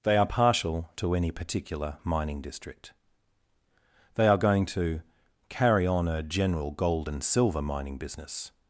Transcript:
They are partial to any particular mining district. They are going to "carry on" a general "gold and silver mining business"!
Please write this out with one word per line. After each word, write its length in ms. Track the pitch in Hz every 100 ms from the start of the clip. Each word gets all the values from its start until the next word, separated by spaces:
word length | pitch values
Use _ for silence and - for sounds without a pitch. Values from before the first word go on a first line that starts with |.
They 140 | 107 104
are 80 |
partial 640 | 101 - 120 - 85 82 82 -
to 180 | 90
any 180 | 87 85
particular 680 | - 85 104 - 80 76 76
mining 380 | 85 80 76 73
district. 520 | 71 - - - - _ _ _ _ _ _ _ _ _ _ _ _
They 140 | - 110
are 100 | 101
going 280 | 104 98 95
to 360 | 95 85 80 - _ _ _ _
"carry 380 | - 123 104 90
on" 200 | 90 85
a 140 | 80
general 500 | 78 90 95 82 73
"gold 380 | 73 90 82 76
and 160 | 71
silver 380 | - 123 120 78
mining 360 | 73 71 69 67
business"! 540 | 71 - - - - _